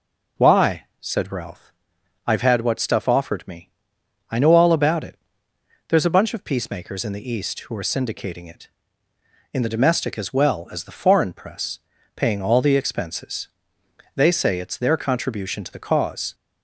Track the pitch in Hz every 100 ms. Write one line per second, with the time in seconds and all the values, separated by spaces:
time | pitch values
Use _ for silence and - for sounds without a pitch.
0 | _ _ _ _ 131 196 139 82 _ _
1 | - - 95 95 85 - _ _ _ _
2 | _ _ - 110 123 120 117 113 - 113
3 | - 127 - 95 - 87 _ _ _ _
4 | _ _ _ 117 147 170 175 160 147 170
5 | - _ _ _ _ _ _ _ _ 160
6 | 160 175 220 220 - 131 - 92 - 98
7 | 110 101 127 113 - - - 107 95 139
8 | 123 - 98 87 85 82 - _ _ _
9 | _ _ _ _ _ 131 113 110 139 170
10 | - - 98 131 143 90 87 90 - -
11 | 180 196 104 - - 82 - - _ _
12 | _ - 127 101 98 120 143 139 - -
13 | 85 - - - - _ _ _ _ _
14 | _ - 151 170 123 90 90 - 123 156
15 | - 123 - 113 95 - 98 - - 156
16 | 92 - - - _ _